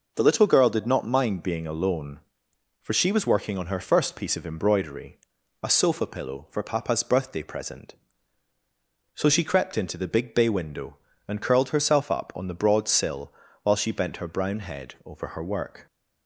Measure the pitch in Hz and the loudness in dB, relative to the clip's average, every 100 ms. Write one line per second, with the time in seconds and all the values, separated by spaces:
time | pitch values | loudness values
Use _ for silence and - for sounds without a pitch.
0 | _ - 123 - 202 143 123 107 107 131 | _ 4 4 6 6 8 6 2 0 0
1 | 110 131 123 92 90 82 82 78 95 85 | 2 0 0 -2 -2 -4 -4 -2 0 0
2 | 71 71 _ _ _ _ _ _ - - | -6 -12 _ _ _ _ _ _ -4 -2
3 | 180 208 120 104 - 98 87 95 - 175 | 2 0 2 2 2 -6 -4 -4 2 2
4 | - - 92 - 80 80 104 101 80 69 | 2 -6 -6 -4 -6 0 2 2 0 -10
5 | 71 _ _ _ _ _ - - 175 160 | -12 _ _ _ _ _ -2 2 2 0
6 | 104 90 67 69 73 - - 110 - 117 | -4 -4 -8 -8 -8 -8 -4 -4 -2 -2
7 | - 127 135 80 - 71 69 65 - - | 2 0 0 -8 -8 -10 -10 -12 -16 -20
8 | _ _ _ _ _ _ _ _ _ _ | _ _ _ _ _ _ _ _ _ _
9 | _ - 147 143 156 185 - - 90 82 | _ 0 2 2 2 0 2 -4 -4 -6
10 | 165 - 127 - 117 98 80 71 69 - | 0 0 0 2 2 2 -4 -8 -10 -14
11 | _ _ - 104 - 127 135 151 - 147 | _ _ -8 -6 2 2 2 -2 2 0
12 | - 69 - - 92 87 104 107 107 - | 2 -4 -4 -8 -6 0 2 2 2 0
13 | 87 69 71 _ _ _ 104 104 113 101 | 0 -6 -10 _ _ _ 0 2 0 -2
14 | 90 - 85 90 95 104 87 69 65 - | -4 -4 -6 -4 -2 -4 -8 -10 -12 -16
15 | - 78 73 - 87 98 69 - - _ | -18 -12 -10 -8 -4 -4 -6 -10 -20 _
16 | _ _ | _ _